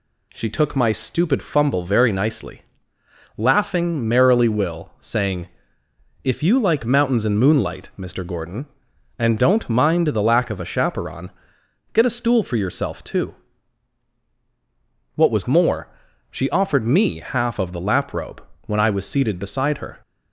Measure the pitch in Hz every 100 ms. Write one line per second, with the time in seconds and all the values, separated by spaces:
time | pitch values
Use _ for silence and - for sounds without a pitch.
0 | _ _ _ - 113 - 147 139 117 107
1 | - - 170 117 - 147 147 95 90 104
2 | 123 95 110 - 64 - _ _ _ _
3 | _ _ _ - 117 170 196 180 170 165
4 | 113 120 127 123 117 107 92 80 85 _
5 | - 110 98 92 87 _ _ _ _ _
6 | _ _ 131 117 160 262 208 151 113 139
7 | 139 120 107 104 131 156 87 80 - -
8 | 92 - 87 87 82 98 147 _ _ _
9 | _ - 117 110 127 220 - 117 147 175
10 | 160 113 107 117 123 95 85 123 156 117
11 | 82 82 90 _ _ _ _ _ _ -
12 | 247 - 226 240 175 117 95 - 85 80
13 | - 185 87 - _ _ _ _ _ _
14 | _ _ _ _ _ _ _ _ _ _
15 | _ - 151 110 - 156 160 80 - _
16 | _ _ _ - 131 165 196 139 110 156
17 | 214 80 - 131 120 113 90 87 95 127
18 | - 85 78 - - - - 107 110 98
19 | - 139 123 90 98 - 143 151 - -
20 | _ _ _